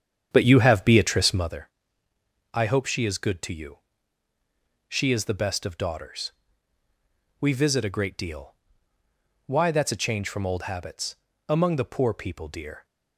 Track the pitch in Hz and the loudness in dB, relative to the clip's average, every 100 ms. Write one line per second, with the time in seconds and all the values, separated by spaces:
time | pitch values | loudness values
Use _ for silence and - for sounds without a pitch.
0 | _ _ _ 131 120 131 123 107 - 113 | _ _ _ 4 8 8 8 6 8 6
1 | - - - 95 85 76 - _ _ _ | 6 2 0 0 -4 -8 -16 _ _ _
2 | _ _ _ _ _ 117 110 135 - - | _ _ _ _ _ -2 0 0 -2 -2
3 | 113 95 107 90 - 82 73 73 _ _ | -2 -2 -4 -4 -8 -10 -12 -18 _ _
4 | _ _ _ _ _ _ _ _ _ - | _ _ _ _ _ _ _ _ _ -4
5 | 139 120 - 104 101 - 101 - 92 78 | 0 0 -2 -2 -2 -2 -8 -6 -6 -6
6 | - - - _ _ _ _ _ _ _ | -12 -14 -14 _ _ _ _ _ _ _
7 | _ _ _ _ 143 127 151 131 104 92 | _ _ _ _ -2 0 0 0 -2 -4
8 | 98 - 87 73 69 _ _ _ _ _ | -4 -6 -10 -10 -16 _ _ _ _ _
9 | _ _ _ _ - 135 170 151 143 107 | _ _ _ _ -4 0 2 0 -2 -4
10 | - 107 98 104 95 90 - 92 82 - | -4 -4 -4 -4 -4 -4 -6 -8 -10 -10
11 | - - _ _ - 156 175 156 123 - | -12 -12 _ _ -4 0 0 0 -4 -2
12 | 123 104 95 - 80 85 76 - _ _ | -2 -2 -10 -10 -12 -12 -14 -16 _ _
13 | _ | _